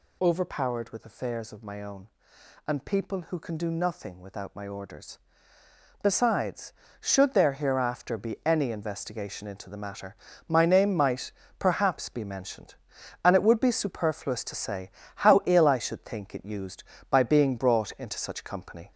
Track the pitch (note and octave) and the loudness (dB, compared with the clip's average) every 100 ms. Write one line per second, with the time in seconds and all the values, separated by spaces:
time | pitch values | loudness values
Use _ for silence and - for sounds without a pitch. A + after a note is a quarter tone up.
0 | _ _ F3+ E3+ F3 - C3 A#2+ A2+ A2 | _ _ 0 0 -4 -2 -2 -2 -6 -12
1 | A2 - B2 A#2 A2 G#2+ A2 G#2 G#2 G2 | -16 -8 -4 -4 -8 -12 -10 -8 -8 -12
2 | F#2+ _ _ _ - - - D3 - G3 | -16 _ _ _ -20 -12 -6 -6 -2 -4
3 | F#3+ F#3+ E3 E3+ - D#3+ E3+ E3 F3 - | -2 -8 -6 -10 -6 -4 -4 -2 -2 -4
4 | G2 F2+ F#2 G#2+ G2 - G2+ G2+ G2 D#2 | -14 -14 -12 -10 -10 -8 -8 -8 -10 -14
5 | - - _ _ _ _ _ _ _ _ | -16 -20 _ _ _ _ _ _ _ _
6 | G#3 - A#3+ F3+ G#2+ - - _ _ _ | -2 2 0 0 -2 -8 -18 _ _ _
7 | - - C4+ G#3+ D#3 C3+ C#3+ C3 B2 A#2+ | -2 2 4 6 4 2 0 2 0 -4
8 | - A2 A2+ G#2+ D#3+ D#3+ C3 G#2+ G#2+ G2+ | -6 -6 -4 -4 0 2 0 -2 -6 -8
9 | - A2 G2+ - G#2 G2 - G2+ G#2 G2 | -8 -8 -8 -8 -10 -10 -12 -8 -8 -8
10 | F#2+ - - - - D#3+ E3 F#3 G3+ F3+ | -14 -16 -20 -20 0 2 6 4 4 2
11 | C#3 B2+ - _ - _ F#3+ E3 G3 - | 2 0 -8 _ -20 _ 0 2 0 -2
12 | - A#2+ G2+ G2 F#2 - - - _ - | -8 -8 -6 -8 -10 -14 -18 -20 _ -20
13 | - - F3+ F#3 G#3 A3+ B3+ - G3 - | -20 2 4 6 6 4 2 0 -6 -2
14 | D#3+ D3+ - B2 - - - G2 F#2+ - | -2 0 -4 -4 -6 -8 -6 -6 -8 -16
15 | - - G#3 C#4+ - F3+ D3+ B2+ - A2 | -20 2 6 6 6 6 6 4 -2 -8
16 | - A2+ G2 G2+ G2+ G#2 F#2+ - - - | -8 -10 -8 -12 -8 -6 -6 -12 -20 -20
17 | - C3+ B2 D3+ C#3 B2 B2+ A#2 G#2 - | 2 2 6 6 4 4 4 4 2 -8
18 | A#2 - - - - F#2+ - F2 F2 | -10 -8 -8 -10 -8 -10 -10 -16 -16